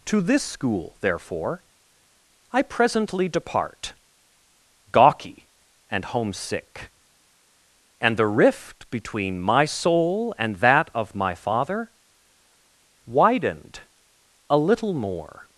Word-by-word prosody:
To 215 -1 +1
this 265 +9 +2
school, - - -5
therefore, - - -4 0.9
I 255 +1 +3
presently 220 -8 0
depart, 170 0 -4 1.0
gawky - - +4 0.4
and - - -3
homesick, 105 -6 -6 1.1
and 115 -1 +3
the 110 - +3
rift 180 - +1
between 100 -5 -5
my 140 +10 +4
soul 175 +8 0
and 110 -3 -2
that 135 - +5
of 110 -4 -5
my 95 -2 -2
Father 200 - -3 1.1
widened 240 +4 +1 0.7
a 145 - +6
little 215 +6 +1
more. 95 - -8
165 Hz, 95 wpm, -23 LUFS, -, 1.1 s, a